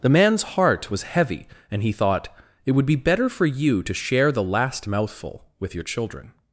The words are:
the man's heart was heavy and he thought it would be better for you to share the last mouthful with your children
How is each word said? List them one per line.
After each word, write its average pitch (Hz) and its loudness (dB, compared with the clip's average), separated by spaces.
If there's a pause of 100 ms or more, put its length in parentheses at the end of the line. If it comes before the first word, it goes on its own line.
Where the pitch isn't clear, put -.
the 135 2
man's 202 6
heart 151 0
was 101 -4
heavy 131 -2 (200)
and 104 -4
he 110 0
thought 98 0 (360)
it 131 0
would 135 4
be 151 2
better 185 0
for 185 0
you 135 0
to - -6
share 131 2
the 120 -2
last 110 -2
mouthful 104 -6 (140)
with 92 -6
your 85 -6
children 110 -8 (180)